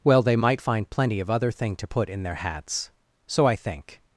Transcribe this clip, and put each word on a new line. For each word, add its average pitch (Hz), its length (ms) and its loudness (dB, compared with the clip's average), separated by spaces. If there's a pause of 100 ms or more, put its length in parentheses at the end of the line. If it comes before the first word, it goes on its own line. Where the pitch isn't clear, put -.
Well 131 180 6
they 120 140 2
might 117 260 2
find 110 300 -2
plenty 113 300 0
of 92 100 -4
other 117 220 0
thing 107 260 -4
to 101 100 -8
put 101 240 -2
in 95 140 -8
their 85 120 -6
hats. - 560 -8 (340)
So 151 200 2
I 117 100 4
think. - 460 -12 (140)